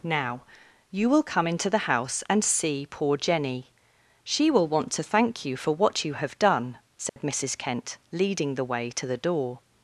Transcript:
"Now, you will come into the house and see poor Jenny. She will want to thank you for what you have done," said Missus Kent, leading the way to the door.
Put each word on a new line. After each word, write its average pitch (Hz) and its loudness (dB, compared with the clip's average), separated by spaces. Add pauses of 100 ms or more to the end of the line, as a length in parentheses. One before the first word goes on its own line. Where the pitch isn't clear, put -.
"Now, 139 -2 (480)
you 208 0
will 302 6
come 170 0
into 170 0
the 208 2
house 127 0
and 208 4
see 143 0
poor 143 0
Jenny. 135 -2 (540)
She 311 2
will 202 6
want 156 0
to 160 -4
thank - 2
you 131 -4
for 151 0
what 196 2
you 147 -4
have 139 -6
done," 127 2 (180)
said - -8
Missus 139 -4
Kent, - -6 (120)
leading 175 -2
the 131 -2
way 120 -4
to - -6
the 127 -2
door. 135 -2 (240)